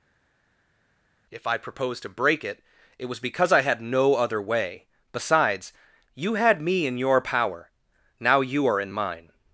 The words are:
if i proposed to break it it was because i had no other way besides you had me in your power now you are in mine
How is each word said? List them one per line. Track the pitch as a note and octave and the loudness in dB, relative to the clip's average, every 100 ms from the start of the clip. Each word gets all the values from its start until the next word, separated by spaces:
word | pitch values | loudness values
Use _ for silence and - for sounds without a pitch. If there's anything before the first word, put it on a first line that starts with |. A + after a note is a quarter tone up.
| _ _ _ _ _ _ _ _ _ _ _ _ _ | _ _ _ _ _ _ _ _ _ _ _ _ _
if | A2+ A#2+ | -10 -4
i | A#2 | -4
proposed | - - B2+ A#2+ | -6 -6 -6 -6
to | G#2+ | -10
break | F#2+ C3+ D#3 | -2 0 0
it | G#2 G#2+ _ _ _ - | -4 -10 _ _ _ -14
it | B2+ | -10
was | A#2+ | -8
because | B2 - F3+ | -8 0 4
i | E3 | 4
had | C3+ A2+ | 2 -2
no | A#2 C3 C#3 | 0 2 4
other | B2+ A#2 A2 | 2 0 -2
way | G2+ A#2 F#2 F#2 _ _ _ | -2 -2 -2 -8 _ _ _
besides | - - D#3+ B2+ G2 - _ _ _ _ | -8 2 2 2 -2 -8 _ _ _ _
you | - F3+ | -6 -4
had | G#3+ A#3 F3+ | 2 2 2
me | D#3+ F#3 C#3+ | 0 0 -2
in | B2 | -2
your | C3 C3 | 2 2
power | - B2 A2+ E2+ - _ _ _ _ _ | 2 0 0 -4 -16 _ _ _ _ _
now | A#2 C#3 | 2 2
you | C3 C#3 C3 | 2 2 2
are | G2+ | 2
in | G2 | 0
mine | G2+ G2 E2+ E2+ _ _ | -4 -4 -6 -16 _ _